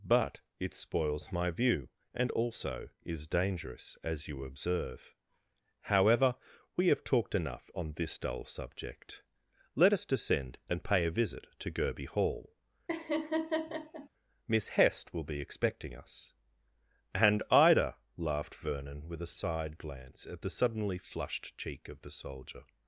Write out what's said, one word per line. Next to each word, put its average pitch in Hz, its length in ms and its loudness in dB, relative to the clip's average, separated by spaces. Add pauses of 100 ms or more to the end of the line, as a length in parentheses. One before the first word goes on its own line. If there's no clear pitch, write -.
But 98 380 2 (180)
it 92 140 -2
spoils 76 580 -2
my 87 200 0
view 87 380 0 (240)
and 127 180 0
also 67 580 -2 (140)
is 76 240 -6
dangerous, 87 760 -2
as 80 240 -4
you 67 160 -6
observe. 67 720 -4 (640)
However, 117 540 6 (400)
we 185 120 4
have 156 180 4
talked 120 300 2
enough 73 380 -2
on 80 200 -4
this 80 240 -2
dull 62 260 -4
subject. - 800 -10 (520)
Let 175 180 6
us 247 100 -2
descend 71 640 0
and 87 160 -2
pay 92 220 4
a 82 60 2
visit 95 360 -2 (120)
to 95 120 -4
Gerby 71 360 -2
Hall. 82 460 -2 (2000)
Miss 110 200 2
Hest - 440 2
will 82 100 -2
be 73 160 -4
expecting 71 560 -4
us." - 380 -14 (840)
"And 104 340 4
Ida," 131 480 6 (200)
laughed 76 380 -2
Vernon 73 520 -6
with 82 140 -6
a 85 60 -4
side 80 520 -2
glance 65 480 -10
at 87 140 -10
the 98 80 -2
suddenly 107 500 0
flushed - 580 -8
cheek 71 300 -8
of 71 140 -12
the 73 100 -12
soldier. 65 540 -10 (240)